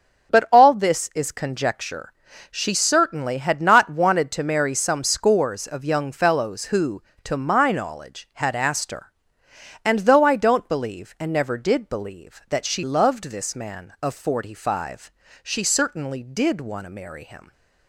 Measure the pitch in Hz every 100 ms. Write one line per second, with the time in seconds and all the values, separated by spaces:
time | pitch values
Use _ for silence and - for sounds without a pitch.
0 | _ _ _ 226 - 240 269 233 190 160
1 | - 156 143 - 139 127 135 - - 82
2 | - _ _ - - - - 196 - 311
3 | 339 156 127 131 143 147 170 226 - 151
4 | 180 180 139 - 151 151 143 135 - 147
5 | 131 - 208 208 131 101 - 143 143 151
6 | 143 - 170 156 113 95 - 202 147 98
7 | _ _ - 143 139 220 285 170 87 76
8 | 69 - - - 139 123 135 147 - -
9 | - _ _ _ _ - - - 220 226
10 | 196 285 294 254 220 247 - 147 120 92
11 | 101 - 160 156 135 120 131 262 220 110
12 | 101 95 - - _ 135 - - 135 147
13 | 226 247 165 107 - 127 110 98 92 -
14 | 143 - - 123 104 107 - 98 78 62
15 | - _ _ - - - 196 - - 160
16 | 139 135 120 135 302 180 120 101 95 98
17 | 90 78 - - - _ _ _